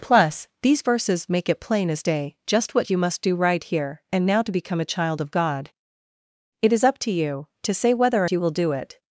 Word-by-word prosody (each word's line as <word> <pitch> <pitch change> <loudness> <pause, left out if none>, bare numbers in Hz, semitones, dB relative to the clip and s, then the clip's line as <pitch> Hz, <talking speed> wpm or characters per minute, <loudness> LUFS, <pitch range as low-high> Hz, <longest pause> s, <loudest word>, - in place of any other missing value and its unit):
"Plus 205 - +4 0.2
These 285 +3 +4
verses 225 -9 0
make 180 -1 -1
it 170 - +1
plain 205 -7 -1
as 155 +1 -4
day 150 -3 -2
just 215 +2 +1
what 240 -3 +1
you 190 - +1
must 175 -2 -1
do 185 -2 +1
right 180 -2 +1
here 150 -3 -4
and 185 -1 +1
now 200 +4 +4
to 225 -2 -5
become 180 -2 -3
a - - -2
child 165 -4 -2
of 150 - -5
God. 155 -4 -2 0.9
It 220 +1 +4
is 230 - +2
up 265 +1 +5
to 225 - -2
you 150 -5 -3 0.2
to 205 - -1
say 240 +5 +3
whether 245 -5 +3
or 175 - +1
you 180 -1 0
will 170 -2 0
do 165 -1 0
it. - - -7
180 Hz, 235 wpm, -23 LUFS, 160-220 Hz, 0.9 s, up